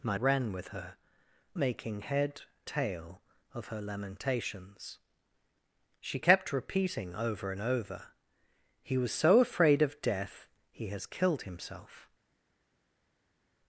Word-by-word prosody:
My 105 -4 0
ran 130 0 +2
with 90 -1 -8
her, - - -10 0.6
making 115 -5 -2
head 145 +5 -1 0.2
tail 95 - -4 0.3
of - - -8
her 110 -2 -7
lamentations. 100 0 -5 1.0
She - - -5
kept 185 -1 +6
repeating 135 - -2
over 105 -3 -3
and 95 +1 -6
over, 120 -2 -3 0.7
"He 130 - -2
was 125 -3 0
so 180 +9 +7
afraid 165 - +5
of 145 -1 +1
death 100 -1 -3 0.2
he 110 - -8
has 100 0 -6
killed 180 -5 0
himself!" 90 -4 -12
115 Hz, 115 wpm, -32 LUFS, 100-145 Hz, 1.0 s, so